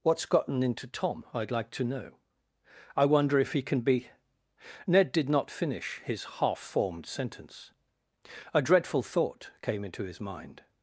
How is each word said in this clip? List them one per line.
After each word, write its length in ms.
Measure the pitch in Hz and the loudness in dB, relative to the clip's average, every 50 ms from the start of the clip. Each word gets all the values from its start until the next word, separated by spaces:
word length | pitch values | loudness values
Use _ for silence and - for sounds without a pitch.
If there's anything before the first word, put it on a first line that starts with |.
| _ | _
What's 220 | 160 160 - - | 2 0 0 0
gotten 380 | - - 156 - - 143 127 131 | 4 4 4 4 2 0 0 2
into 240 | 127 117 - - | 0 0 -2 -8
Tom, 380 | - - - - 170 101 80 - - | -12 -6 -4 -4 -4 -4 -6 -12 -6
I'd 200 | - 120 110 110 | -4 -4 -4 -2
like 180 | 123 117 110 _ | -2 -4 -4 _
to 120 | - - 127 | -4 -4 -2
know? 340 | 120 135 127 85 65 - _ _ _ _ _ _ _ _ _ _ _ - - - - - | -2 -2 -6 -8 -12 -16 _ _ _ _ _ _ _ _ _ _ _ -20 -20 -20 -6 2
I 100 | 143 143 | 2 4
wonder 340 | 143 151 147 147 139 143 139 | 6 6 4 4 4 4 2
if 140 | 135 - - | 2 2 0
he 80 | 123 | -4
can 200 | 123 - 147 127 | -2 0 -2 0
be" 280 | 117 135 131 123 - - - _ _ _ _ _ _ _ _ _ - - - - - | 4 2 2 2 0 -8 -20 _ _ _ _ _ _ _ _ _ -20 -20 -20 -8 -2
Ned 240 | - 170 190 185 131 | 4 4 4 4 4
did 180 | - 165 139 135 | 2 0 2 2
not 220 | 147 143 - - | 2 0 0 -2
finish 500 | - - 175 151 117 85 - - - - - | -6 -4 -4 -2 -2 -6 -6 -10 -12 -10 -6
his 180 | - 117 104 - - - - | -6 -6 -6 -6 -14 -4 0
half 200 | 156 120 95 - | 0 0 0 -2
formed 460 | - - - 135 107 92 85 85 80 | -10 -2 0 0 0 0 -4 -8 -12
sentence. 680 | - - - 131 117 - - - - - - - - _ _ _ _ _ _ _ _ _ _ _ - - - - - - | -10 -8 -6 -6 -6 -8 -12 -18 -18 -18 -20 -20 -20 _ _ _ _ _ _ _ _ _ _ _ -20 -18 -18 -18 0 0
A 80 | 156 | 2
dreadful 420 | 131 120 180 180 165 - - 139 117 | 6 6 6 6 6 2 -2 -2 -2
thought 480 | - - 180 156 - - _ - - _ _ | 0 0 0 0 0 -4 _ -20 -20 _ _
came 220 | - - 110 101 101 | -4 -4 -4 -2 -6
into 220 | 95 - - 104 | -8 -6 -8 -8
his 160 | 92 85 - | -8 -8 -10
mind. 420 | 104 101 92 73 67 71 - - _ _ _ _ | -10 -10 -10 -10 -12 -16 -18 -20 _ _ _ _